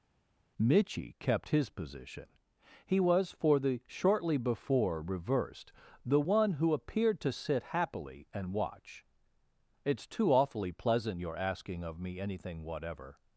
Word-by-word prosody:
Mitchy 170 - +3
kept 125 -7 0
his 150 -6 +3
position; 70 -4 -11 0.6
he 190 - +2
was 180 0 +4
for 150 -3 +4
the 130 -3 0
shortly 185 -6 +2
before 120 - 0
reversed 95 +9 -3 0.4
the 145 +3 +5
one 205 +6 +4
who 160 +1 +2
appeared 220 +4 0
to 140 - 0
sit - - -2
happily 70 +2 -3
and 95 -2 -6
watch. 105 +1 -5 0.8
"It's 145 0 -1
too 220 -4 +1
awfully 110 -9 +3
pleasant 110 +1 0
your 85 -2 -5
asking 95 -1 -4
of 80 0 -8
me 90 0 -7
anything 90 -4 -7
whatever!" 80 -4 -9
115 Hz, 135 wpm, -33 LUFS, -, 0.8 s, the